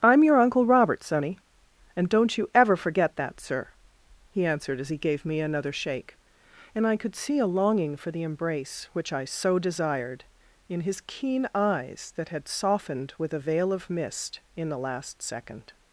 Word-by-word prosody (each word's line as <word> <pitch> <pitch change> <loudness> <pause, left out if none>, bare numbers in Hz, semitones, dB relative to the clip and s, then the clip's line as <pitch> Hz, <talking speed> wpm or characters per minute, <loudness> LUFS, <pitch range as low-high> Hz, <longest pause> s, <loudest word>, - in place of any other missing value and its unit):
"I'm 250 +6 +10
your 300 -4 +8
Uncle 250 +1 +6
Robert, 250 -2 +6
sonny, 155 +3 -2 0.6
and 180 0 +1
don't 225 +3 +4
you 215 - -2
ever 245 -6 +9
forget 170 -2 +1
that, - - -5
sir," - - -5 0.6
he 185 -4 +1
answered 145 -4 -2
as 135 +3 -7
he 155 - -3
gave 150 0 -2
me 155 -1 -1
another 150 -2 -2
shake - - -5 0.6
and 225 0 +2
I 220 -1 +3
could 215 -2 -6
see 290 +1 -1
a 260 - +3
longing 190 -5 +1
for 170 - -7
the 165 0 -5
embrace, 155 -2 -5
which 170 -2 -4
I 135 -3 -3
so 185 +6 +1
desired, 150 -9 -3 0.5
in 175 -1 -4
his 195 +2 -3
keen 260 -1 -3
eyes 200 -9 -1
that 165 -1 -6
had 150 -4 -8
softened 155 -10 -1
with 160 -1 -4
a 155 - -2
veil 160 +6 0
of 185 -1 -6
mist 170 -4 -5
in 165 -2 -5
the 145 - -4
last 130 +1 -7
second. - - -9
170 Hz, 185 wpm, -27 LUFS, 150-205 Hz, 0.6 s, I'm